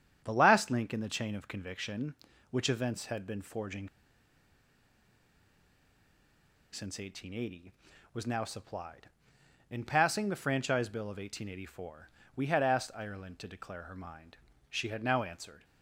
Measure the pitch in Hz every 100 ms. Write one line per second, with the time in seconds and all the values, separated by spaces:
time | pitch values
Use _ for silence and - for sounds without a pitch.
0 | _ _ - 113 170 214 - 120 110 113
1 | 107 - 110 104 - 101 90 92 - 104
2 | 147 - - - _ 127 131 117 123 113
3 | - 113 98 104 - 113 104 101 98 _
4 | _ _ _ _ _ _ _ _ _ _
5 | _ _ _ _ _ _ _ _ _ _
6 | _ _ _ _ _ _ _ - 98 -
7 | 98 92 92 101 117 90 90 _ - -
8 | - 117 113 117 113 107 - 98 82 82
9 | - _ _ _ - _ _ 120 117 151
10 | 165 214 208 175 143 135 123 131 113 110
11 | 104 98 101 - 104 92 95 - 87 76
12 | - - - - 139 160 131 131 - 110
13 | 104 98 92 90 95 87 - 90 82 95
14 | 87 80 82 - - _ _ - 113 107
15 | 120 131 98 85 - 80 - _